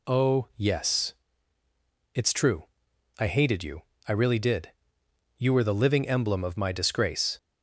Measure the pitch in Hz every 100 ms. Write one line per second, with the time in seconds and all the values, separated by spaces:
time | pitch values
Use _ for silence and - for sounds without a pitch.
0 | - 131 135 135 120 - 101 87 - -
1 | - _ _ _ _ _ _ _ _ _
2 | _ - - - 139 87 - _ _ _
3 | _ - 110 139 147 98 76 73 _ _
4 | - 104 123 117 117 104 - _ _ _
5 | _ _ _ _ 123 131 107 101 135 143
6 | 131 127 110 95 90 87 95 92 90 -
7 | 101 - - - _ _